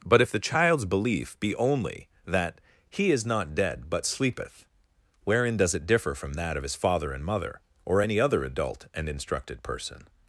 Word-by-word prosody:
But 120 +1 +8
if 125 - +3
the 105 - 0
child's 160 +2 +4
belief 100 +5 -1
be 105 -1 -1
only, 125 -1 -1 0.2
that - - -1 0.3
"he 200 -2 +2
is 115 -5 +2
not 105 -10 -2
dead, - - -1
but - - -2
sleepeth:" 130 -3 -2 0.6
wherein 115 +2 +2
does - - +4
it - - -5
differ - - +3
from 70 - -9
that 80 0 -3
of - - -5
his 70 0 -3
father 85 -3 +1
and 65 +1 -8
mother, - - -4 0.2
or 100 - +4
any 105 +1 +2
other 145 - +3
adult 65 0 -5
and 80 -1 -5
instructed 70 -2 -6
person? 60 0 -8
105 Hz, 185 wpm, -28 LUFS, 75-120 Hz, 0.6 s, But